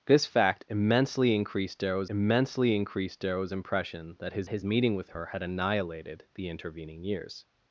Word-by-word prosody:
This 145 +2 +8
fact 115 -9 +3
immensely 120 +3 +4
increased 100 -2 -2
Darrow's 95 -1 -1
immensely 115 +3 +3
increased 100 -2 -3
Darrow's 95 -1 -2
impression 90 -3 -4
that - - -6
his 100 -4 -5
his 105 -3 -5
meeting 110 +2 +3
with 95 - -6
her 85 +1 -9
had 95 +1 -6
annihilated 90 -2 -3
the 95 -2 -7
intervening 80 0 -11
years. 100 +1 -6
95 Hz, 155 wpm, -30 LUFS, 90-110 Hz, -, This